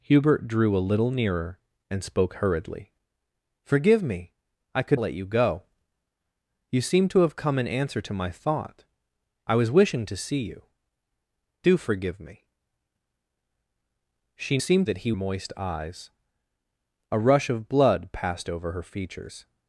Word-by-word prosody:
Hubert 145 Hz, -1 st, +4 dB
drew 110 Hz, -3 st, +2 dB
a 95 Hz, 0 st, 0 dB
little 110 Hz, +4 st, +2 dB
nearer 95 Hz, -8 st, -2 dB, 0.3 s
and 95 Hz, -1 st, -5 dB
spoke 95 Hz, 0 st, -1 dB
hurriedly. -, -, -3 dB, 0.7 s
'Forgive 205 Hz, +11 st, +5 dB
me! 90 Hz, -, -6 dB, 0.4 s
I -, -, +1 dB
could -, -, +2 dB
let -, -, -3 dB
you 95 Hz, +2 st, -8 dB
go. 115 Hz, +5 st, +1 dB, 1.1 s
You 125 Hz, -, +1 dB
seem 185 Hz, +9 st, +3 dB
to 195 Hz, +1 st, +4 dB
have 170 Hz, -4 st, +3 dB
come 150 Hz, -2 st, -1 dB
in 125 Hz, -2 st, 0 dB
answer 125 Hz, -2 st, -3 dB
to 105 Hz, -, -9 dB
my 90 Hz, -2 st, -4 dB
thought; 155 Hz, +12 st, -5 dB, 0.6 s
I 115 Hz, -, +2 dB
was 115 Hz, -1 st, +2 dB
wishing 170 Hz, -, +5 dB
to 100 Hz, -, -8 dB
see 140 Hz, +9 st, -3 dB
you. 105 Hz, -, -11 dB, 1.0 s
Do 180 Hz, +1 st, +6 dB
forgive 95 Hz, -, -4 dB
me!' -, -, -20 dB, 1.9 s
She 140 Hz, -, -1 dB
seem 185 Hz, +8 st, +3 dB
that 140 Hz, -, -2 dB
he 115 Hz, +5 st, -2 dB
moist 95 Hz, -2 st, -5 dB
eyes; 85 Hz, -3 st, -8 dB, 1.0 s
a 110 Hz, -, +1 dB
rush 135 Hz, +4 st, +4 dB
of 110 Hz, -3 st, -5 dB
blood 135 Hz, -8 st, +4 dB
passed 90 Hz, -1 st, -5 dB
over 85 Hz, 0 st, -6 dB
her 90 Hz, 0 st, -8 dB
features. 95 Hz, 0 st, -11 dB
110 Hz, 145 wpm, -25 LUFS, 95-140 Hz, 1.9 s, Do